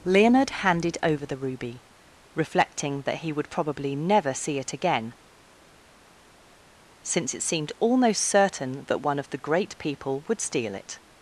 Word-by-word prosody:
Leonard 230 Hz, +9 st, +7 dB
handed 170 Hz, -4 st, +1 dB
over 150 Hz, -2 st, +1 dB
the 145 Hz, -1 st, -7 dB
ruby, 125 Hz, -2 st, -8 dB, 0.5 s
reflecting 140 Hz, -1 st, 0 dB
that -, -, -2 dB
he 160 Hz, -1 st, -5 dB
would 150 Hz, 0 st, -4 dB
probably 140 Hz, -5 st, -3 dB
never 170 Hz, 0 st, +2 dB
see 145 Hz, +2 st, -3 dB
it 135 Hz, -2 st, -5 dB
again, 120 Hz, -10 st, -1 dB, 1.9 s
since -, -, -1 dB
it -, -, -4 dB
seemed 155 Hz, -3 st, -1 dB
almost 235 Hz, -4 st, +4 dB
certain 140 Hz, -10 st, +2 dB
that -, -, -1 dB
one 145 Hz, -1 st, 0 dB
of 140 Hz, -, -7 dB
the 140 Hz, -, -6 dB
Great 165 Hz, +8 st, -1 dB
People 140 Hz, -1 st, -5 dB
would 230 Hz, -, -2 dB
steal -, -, -2 dB
it. -, -, -11 dB
150 Hz, 150 wpm, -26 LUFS, 140-185 Hz, 1.9 s, Leonard